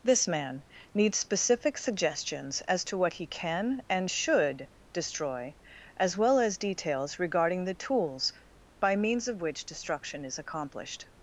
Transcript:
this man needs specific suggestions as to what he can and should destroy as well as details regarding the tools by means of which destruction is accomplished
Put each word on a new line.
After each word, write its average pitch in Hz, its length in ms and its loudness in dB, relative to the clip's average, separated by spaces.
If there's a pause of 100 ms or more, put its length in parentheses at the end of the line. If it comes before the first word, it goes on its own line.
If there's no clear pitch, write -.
this - 240 6
man 143 360 -2 (320)
needs 208 220 4
specific - 600 2
suggestions 147 840 -2
as 185 240 0
to 202 120 -4
what 180 160 2
he 170 140 -8
can 202 600 -2
and 185 220 0
should 147 640 2 (240)
destroy 135 640 -4 (420)
as 175 200 2
well 247 220 6
as 214 180 2
details 147 640 -2
regarding 180 460 2
the 190 100 -2
tools 165 560 0 (480)
by 196 160 4
means 226 320 0
of 214 140 -6
which 156 240 -4
destruction - 580 -6
is 131 160 -8
accomplished - 680 -8 (160)